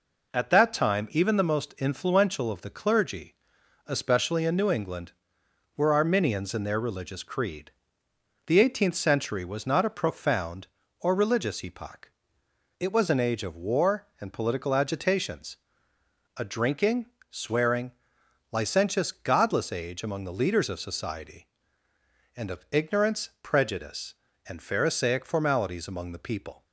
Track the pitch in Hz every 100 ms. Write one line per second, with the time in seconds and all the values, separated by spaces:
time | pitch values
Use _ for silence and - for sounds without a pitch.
0 | _ _ _ 123 - 180 226 - 120 104
1 | 107 151 185 208 170 151 - - 139 135
2 | 180 185 202 - 117 98 104 - 208 226
3 | 185 90 - _ _ _ _ _ - 143
4 | - 123 - 165 165 180 202 131 92 87
5 | 85 _ _ _ _ _ _ - 151 147
6 | 160 185 160 101 98 113 104 107 120 92
7 | 90 92 - - 110 78 - _ _ _
8 | _ _ _ _ - 170 247 - 190 -
9 | - 143 - 101 90 104 - 147 214 -
10 | 160 - - 110 85 87 - _ _ _
11 | 170 185 214 240 113 - 90 - 73 -
12 | - _ _ _ _ _ _ _ 185 220
13 | 190 135 120 113 95 82 90 127 180 208
14 | _ _ 98 - 113 123 143 135 139 151
15 | - 190 - 78 - - _ _ _ _
16 | _ _ _ - 107 113 117 143 208 240
17 | 226 _ _ - - 117 120 120 127 _
18 | _ _ _ _ _ 113 110 190 202 -
19 | 160 - - 135 226 135 - 92 85 90
20 | 110 98 95 92 143 214 - 90 - -
21 | 80 80 78 82 _ _ _ _ _ _
22 | _ _ _ - 107 90 _ 147 160 208
23 | 208 214 - _ - 143 123 95 73 -
24 | - _ _ _ - 82 - 101 151 -
25 | 123 127 - 139 151 131 95 87 - 90
26 | 87 87 - 104 - - _